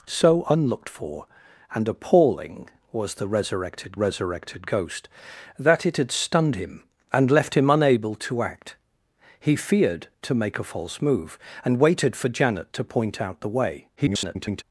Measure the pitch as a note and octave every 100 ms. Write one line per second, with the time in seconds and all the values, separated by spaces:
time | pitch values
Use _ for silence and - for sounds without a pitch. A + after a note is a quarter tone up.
0 | - - E3+ E3+ - D#3 C#3 G#2+ - -
1 | D#2 D2+ - _ - _ _ A#2 A2 -
2 | - F3+ C#3+ D#2 D#2 F2+ - _ _ A#2
3 | G2+ - G2 G#2+ G2 G2 F2+ - F#2 F#2+
4 | G2+ - F#2 E2+ - - F2+ A2 E2 -
5 | - - - - - - C#3 E3 F3+ D#3+
6 | C3 - - E3+ D#3 A2+ F2+ - _ _
7 | _ C3 C3 D3 C#3 D3+ C#3 D3+ C#3+ A#2+
8 | G#2+ G#2 - A#2+ G#2 - - - _ _
9 | _ _ _ _ D3+ D3 - G3+ B2 E2+
10 | - _ - B2 G#2+ - - G2 F2 -
11 | D3 A#2 D#2 - - - B2+ B2 D3+ F3
12 | C3+ - B2+ A#2 C3+ F#2+ - - A#2+ B2
13 | A2 - G2+ F2 G#2+ A#2 A2 D2 _ -
14 | C#3+ G2 F2+ G2 - G2 -